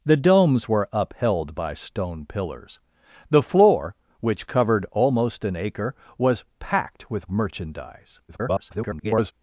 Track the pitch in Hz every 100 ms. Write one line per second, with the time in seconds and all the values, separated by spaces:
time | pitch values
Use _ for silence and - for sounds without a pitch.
0 | 147 151 160 190 175 127 - 107 101 107
1 | 98 - 120 90 78 80 80 76 - -
2 | 90 82 76 104 90 62 60 - _ _
3 | _ - _ 147 - 185 208 107 78 -
4 | _ _ 113 101 - 127 113 110 92 104
5 | 131 120 117 - 101 90 104 - 110 -
6 | - - 127 120 _ _ - 190 - _
7 | - 107 - 98 104 - 82 73 65 -
8 | - - _ - 120 98 - 104 104 -
9 | 107 110 107 _